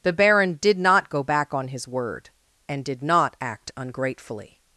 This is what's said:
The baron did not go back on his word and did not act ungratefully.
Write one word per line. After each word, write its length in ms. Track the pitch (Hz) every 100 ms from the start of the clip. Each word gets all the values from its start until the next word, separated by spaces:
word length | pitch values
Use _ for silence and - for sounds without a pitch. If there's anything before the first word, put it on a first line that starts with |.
The 100 | 185
baron 440 | 170 202 208 190 160
did 200 | 202 190
not 300 | 185 190 -
go 120 | 147
back 300 | 135 147 143
on 140 | 139 135
his 200 | 131 127
word 440 | 127 120 76 - _ _ _ -
and 160 | 143
did 180 | 135 127
not 320 | 147 170 139 _
act 300 | 127 107 - -
ungratefully. 880 | 127 127 131 127 - 107 98 _ _